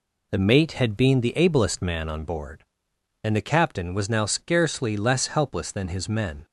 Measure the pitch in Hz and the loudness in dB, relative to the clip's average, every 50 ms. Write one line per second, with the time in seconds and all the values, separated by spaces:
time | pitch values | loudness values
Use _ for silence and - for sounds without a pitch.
0 | _ _ _ _ _ _ - 98 95 101 120 147 160 151 - - 131 113 104 - | _ _ _ _ _ _ 0 2 4 6 6 6 4 2 0 -2 -2 -2 2 2
1 | 127 135 135 127 113 120 - 135 165 190 156 135 104 90 - - 98 90 85 82 | 4 4 4 4 2 0 2 2 2 4 4 4 2 2 0 -2 -2 -2 -2 -2
2 | 80 78 78 80 78 82 85 76 73 69 - - _ _ _ _ _ _ _ _ | -4 -4 -6 -6 -6 -6 -6 -6 -6 -10 -14 -18 _ _ _ _ _ _ _ _
3 | _ _ _ _ - 110 107 107 - - 139 160 170 - - - 87 87 92 104 | _ _ _ _ -2 0 0 0 0 0 2 2 2 0 -2 -8 -6 -4 -4 -4
4 | 101 98 113 110 107 98 - - _ - 170 170 170 151 - - 131 110 107 101 | -2 -2 0 -2 0 -2 -4 -6 _ 0 0 2 2 0 -2 -4 -4 -4 -2 0
5 | 101 123 135 131 - - - 156 147 - - 85 82 - - 101 95 87 87 95 | 0 0 0 0 -2 -2 0 -2 -2 0 -2 -6 -6 -6 -6 -6 -6 -4 -6 -6
6 | - - 107 110 110 90 73 73 - _ | -4 -4 -2 -2 -2 -4 -8 -12 -16 _